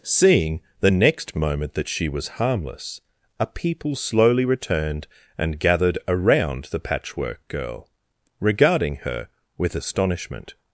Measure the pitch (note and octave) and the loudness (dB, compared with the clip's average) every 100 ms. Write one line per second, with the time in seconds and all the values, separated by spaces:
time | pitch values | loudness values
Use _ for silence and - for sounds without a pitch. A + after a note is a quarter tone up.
0 | - - F#3+ C3+ D#2+ D#2+ _ _ G2 F#2 | -4 4 6 4 2 -4 _ _ 2 6
1 | B2 - - E2+ D#2 D2 D2 - - - | 4 2 -8 -2 -2 -2 -4 -6 -6 -4
2 | D#2+ C#2 - - A#2+ A#2 C#2+ - - - | -4 -4 -8 -4 -2 -2 -6 -12 -14 -16
3 | _ _ _ _ A2+ - E3+ E3 D3 C#3+ | _ _ _ _ -6 -4 -4 -4 -6 -6
4 | - A2 A2+ B2 B2+ C3 - E2 D#2 D2+ | 0 4 4 4 0 -2 0 -2 0 -4
5 | - _ _ - D#2+ D2+ E2+ F2 F2+ E2 | -8 _ _ -4 -4 0 2 4 2 0
6 | - F#2 F#2+ D3 D#2+ C2 - D#2 - C2+ | -2 0 4 2 0 -4 -6 -8 -4 -6
7 | - - B1 - _ D2 A#1+ A#1 - _ | -6 -8 -8 -10 _ -8 -8 -10 -16 _
8 | _ _ _ _ G#2+ G#2 D3+ F3 D2+ C#2 | _ _ _ _ 0 4 4 4 -2 -4
9 | - A#1+ A1+ _ _ - F2+ - - - | -6 -8 -10 _ _ -4 -2 -2 -4 0
10 | F#2+ F2 - A#1 G1+ - _ | 0 -2 -6 -12 -14 -20 _